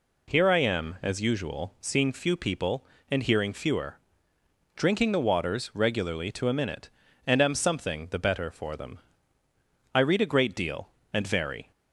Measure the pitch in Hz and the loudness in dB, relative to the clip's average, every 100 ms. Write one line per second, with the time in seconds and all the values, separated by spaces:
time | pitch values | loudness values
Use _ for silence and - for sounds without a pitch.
0 | _ _ - 151 190 175 123 87 80 95 | _ _ -2 2 4 4 2 0 -2 -4
1 | 101 98 110 107 80 71 90 _ - 139 | -4 -2 -2 -2 -4 -6 -8 _ -4 0
2 | 135 - 175 175 - 90 90 127 _ _ | 0 -2 -4 -2 -2 -2 -2 -2 _ _
3 | _ 139 120 110 101 98 156 107 69 - | _ -2 2 2 2 -4 -4 -2 -4 -14
4 | _ _ _ _ _ _ _ - 165 208 | _ _ _ _ _ _ _ -2 0 2
5 | 226 190 113 90 87 90 - 101 113 110 | 0 2 2 2 0 -4 -6 0 0 2
6 | 87 80 90 - 123 139 120 - - _ | -4 -4 -6 -2 -2 -2 -4 -8 -14 _
7 | _ _ - 131 143 143 175 160 - 78 | _ _ 0 4 4 2 0 0 -4 -6
8 | 82 92 98 92 82 - 78 78 65 82 | -6 -2 0 0 -6 -8 -10 -8 -10 -14
9 | _ _ _ _ _ _ _ _ _ 131 | _ _ _ _ _ _ _ _ _ 4
10 | 135 196 196 139 127 92 82 78 - _ | 4 4 4 4 2 0 -4 -4 -10 _
11 | _ 107 101 98 76 60 - _ _ | _ -4 0 0 0 -6 -14 _ _